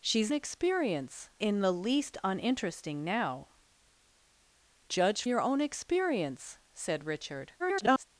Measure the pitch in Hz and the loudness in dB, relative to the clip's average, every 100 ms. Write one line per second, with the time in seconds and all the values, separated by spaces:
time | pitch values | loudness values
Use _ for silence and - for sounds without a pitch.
0 | - 226 214 294 - - 349 370 262 156 | 2 2 2 0 -4 -2 0 2 2 0
1 | 131 - - _ 214 202 190 175 202 277 | -4 -12 -18 _ 0 2 2 2 2 0
2 | 277 - 196 190 226 254 185 - 165 147 | 0 -4 -4 0 0 0 -2 -6 -8 -4
3 | 156 220 180 131 139 - _ _ _ _ | -2 0 0 -4 -10 -20 _ _ _ _
4 | _ _ _ _ _ _ _ _ _ 185 | _ _ _ _ _ _ _ _ _ 2
5 | 180 208 247 240 233 277 294 - - 349 | 4 4 0 2 2 2 0 -4 0 0
6 | 370 240 147 127 - - _ - - 156 | 2 0 -2 -4 -12 -18 _ -10 -4 -4
7 | 151 151 - 139 135 - 359 392 - 269 | -2 -6 -6 -10 -10 -4 0 2 4 4
8 | - | 2